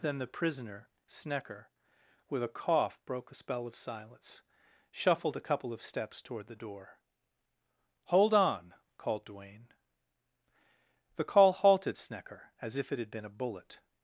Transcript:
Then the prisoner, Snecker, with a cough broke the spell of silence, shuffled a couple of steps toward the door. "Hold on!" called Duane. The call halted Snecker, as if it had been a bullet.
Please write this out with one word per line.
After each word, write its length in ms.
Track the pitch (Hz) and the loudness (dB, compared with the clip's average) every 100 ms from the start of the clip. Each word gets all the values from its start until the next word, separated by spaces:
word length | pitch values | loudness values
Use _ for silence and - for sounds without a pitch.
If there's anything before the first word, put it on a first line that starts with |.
Then 160 | 151 139 | -2 -4
the 80 | |
prisoner, 640 | 127 - 170 135 113 101 - _ _ | -6 -2 -2 -2 -8 -12 -16 _ _
Snecker, 580 | - 156 143 - 104 - _ _ _ _ _ _ | -12 -4 -4 -6 -14 -14 _ _ _ _ _ _
with 140 | 135 | -2
a 60 | 120 | -2
cough 520 | - - 160 104 - | -2 2 4 4 -2
broke 260 | - 127 - | -8 -8 -6
the 60 | |
spell 340 | - - 123 120 | -14 -6 -6 -6
of 80 | |
silence, 680 | - - 110 110 120 - - _ _ _ _ _ | -8 -10 -10 -14 -16 -14 -14 _ _ _ _ _
shuffled 440 | - 190 170 156 | 0 2 4 0
a 60 | 135 | -4
couple 320 | - 147 123 | -2 -2 -2
of 80 | 113 | -8
steps 400 | - 131 110 - | -6 -6 -6 -10
toward 260 | - 117 104 | -10 -10 -10
the 80 | |
door. 440 | 107 110 101 95 - _ _ _ _ _ _ _ _ _ _ | -12 -10 -10 -14 -20 _ _ _ _ _ _ _ _ _ _
"Hold 300 | - 180 214 | 2 4 6
on!" 400 | 208 180 98 87 - _ - | 6 4 0 -10 -20 _ -8
called 260 | - 107 | -4 -4
Duane. 480 | - 101 98 104 117 _ _ _ _ _ _ _ _ _ _ _ _ _ _ | -6 -14 -14 -18 -20 _ _ _ _ _ _ _ _ _ _ _ _ _ _
The 100 | - | -8
call 260 | 156 202 196 | 2 8 8
halted 460 | 185 196 190 127 | 8 6 6 2
Snecker, 560 | 98 - 104 - 101 - _ | -4 -8 -10 -12 -18 -20 _
as 160 | 117 120 | -6 -6
if 140 | 131 | -4
it 80 | 127 | -4
had 100 | 107 | -4
been 160 | 110 | -8
a 40 | 104 | -12
bullet. 500 | 104 127 95 _ - _ _ | -6 -6 -6 _ -20 _ _